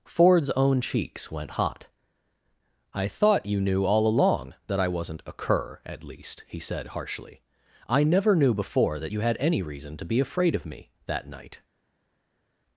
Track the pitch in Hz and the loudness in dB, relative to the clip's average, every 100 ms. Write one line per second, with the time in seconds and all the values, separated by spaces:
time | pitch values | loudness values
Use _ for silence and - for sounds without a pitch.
0 | - - 175 180 139 131 139 131 - 123 | -6 4 6 6 2 2 4 2 0 -2
1 | - - - 76 76 - 92 - - _ | -2 -8 -8 -6 -6 -2 -2 -2 -20 _
2 | _ _ _ _ _ _ _ _ _ 98 | _ _ _ _ _ _ _ _ _ -4
3 | 98 - 214 196 101 101 98 95 95 107 | -4 2 2 4 2 0 2 2 4 4
4 | 110 113 185 95 65 - - 98 92 87 | 4 4 2 2 -4 -16 -4 -2 0 -2
5 | 85 78 - - - 95 58 67 - 85 | -4 -6 -10 -10 0 0 0 -12 -12 -10
6 | 71 67 - - - 85 - 82 - 85 | -10 -10 -8 -8 -8 -6 -4 -4 -6 -8
7 | 71 - 50 - _ _ _ _ - 131 | -8 -10 -12 -20 _ _ _ _ -2 2
8 | 151 180 208 180 135 104 98 135 98 76 | 4 4 4 4 4 2 0 2 2 0
9 | 78 107 113 117 156 143 78 71 73 76 | -4 -2 -2 0 0 0 -2 -8 -10 -10
10 | 82 113 - - 180 101 78 60 - _ | -2 0 0 0 0 0 -6 -12 -16 _
11 | - 76 71 69 - - _ _ _ _ | -6 -6 -6 -14 -16 -20 _ _ _ _
12 | _ _ _ _ _ _ _ | _ _ _ _ _ _ _